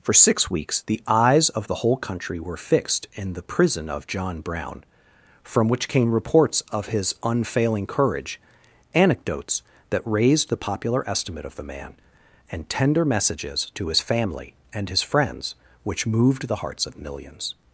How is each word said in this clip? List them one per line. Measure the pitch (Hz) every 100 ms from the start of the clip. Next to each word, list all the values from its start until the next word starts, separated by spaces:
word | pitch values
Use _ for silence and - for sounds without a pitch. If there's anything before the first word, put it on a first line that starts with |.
For | -
six | - - 151 -
weeks | 87 73 -
the | - 110 -
eyes | 110 120 147 160
of | - 104
the |
whole | - 113 127
country | - 90 - 85
were | 85 82
fixed | - 156 - - -
in | - 95
the | 87
prison | - - 175 85 78
of | 73 -
John | 98 92 82
Brown, | 82 82 65 - _ _ _ _ _ _
from | - 120 110
which | 123 -
came | 139 117
reports | 113 - 160 143 - -
of | 107 101
his | 107 95 -
unfailing | 117 117 107 123 117 107 95
courage, | - 135 71 69 - _ _ _ _ _
anecdotes | 165 185 123 - 73 - - _ _ _
that | 98 117
raised | 107 123 156 -
the | 110
popular | - 98 117 127 131
estimate | 98 - 80
of | 71 -
the |
man, | 71 69 69 - _ _ _ _ _
and | 85 76
tender | - 139 151
messages | 156 107 - 78 - 71 -
to | - 82
his | 78
family | - 117 107 69 65 _ _
and | 110 101
his | 87
friends | - 143 117 64 - - _ _
which | 104 101 113
moved | 110 123 131 113
the | 107
hearts | 73 - -
of | -
millions. | 73 69 69 78 - - _